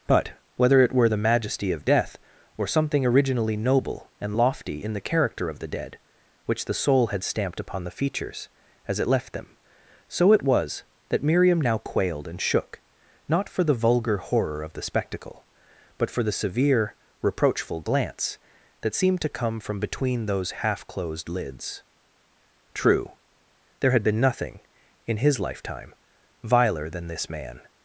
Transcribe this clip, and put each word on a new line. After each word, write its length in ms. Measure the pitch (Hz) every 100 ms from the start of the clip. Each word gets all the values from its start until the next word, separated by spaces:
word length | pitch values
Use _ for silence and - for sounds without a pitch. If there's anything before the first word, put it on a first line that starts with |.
| -
But, 260 | 120 - - _
whether 260 | - 127 135
it 120 | 127
were 160 | 127 117
the 80 | 107
majesty 560 | 110 120 107 - 98
of 120 | 80
death, 340 | 98 139 - - _ _ _ -
or 80 | 101
something 400 | 160 156 147 127
originally 500 | 127 139 127 110 107
noble 560 | 117 135 - 58 - _
and 180 | 107 107
lofty 420 | 123 139 - 73
in 160 | 107
the 60 | 104
character 500 | - 165 131 - 85
of 100 | 76
the 80 | 78
dead, 300 | 87 67 - _ _ _ _ -
which 200 | 117 -
the 80 |
soul 340 | 104 - 135 117
had 160 | 98
stamped 360 | - - 95 -
upon 240 | - 95
the 80 | 87
features, 580 | - 139 - 60 - - _ _ _ -
as 120 | 98
it 80 | 104
left 260 | 127 -
them; 240 | - - _ _ _ _ _ _
so 240 | - 180
it 100 | 214
was 420 | 135 113 78 - _ _ _
that 140 | -
Miriam 360 | 147 170 180 170
now 180 | 131 113
quailed 500 | - 104 92 76 76
and 120 | 85
shook, 420 | - 120 - - _ _ _ _ -
not 220 | 165 202
for 140 | -
the 100 | 160
vulgar 440 | 123 113 123 117 101
horror 440 | - 120 87 76
of 120 | 78
the 80 | 76
spectacle, 640 | - - - - - - _ _ _ _ _ _
but 120 | -
for 120 | -
the 100 | 107
severe, 640 | - 101 104 143 123 104 - _ _
reproachful 580 | 104 - 139 - - 82
glance 580 | 82 139 98 - - - _ _ _ _
that 120 | 147
seemed 260 | - 185 185
to 100 | 151
come 300 | - 117 113
from 200 | - 104
between 460 | 98 - 131 123 107
those 260 | 98 92
half 340 | - 110 101 -
closed 420 | - 85 80 -
lids. 540 | 90 73 65 - - _ _ _ _ _ _ _ _ _
True, 400 | - 123 78 55 - _ _ _ _ _ _
there 120 | 135
had 120 | 123
been 160 | 104 107
nothing, 400 | 131 - 67 - _ _ _ _ -
in 120 | 110
his 220 | 139 135
lifetime, 540 | 73 - - 67 53 _ _ _ _ _
viler 460 | 107 120 120 80 80
than 180 | 85 85
this 200 | 82 -
man. 380 | 78 64 62 - _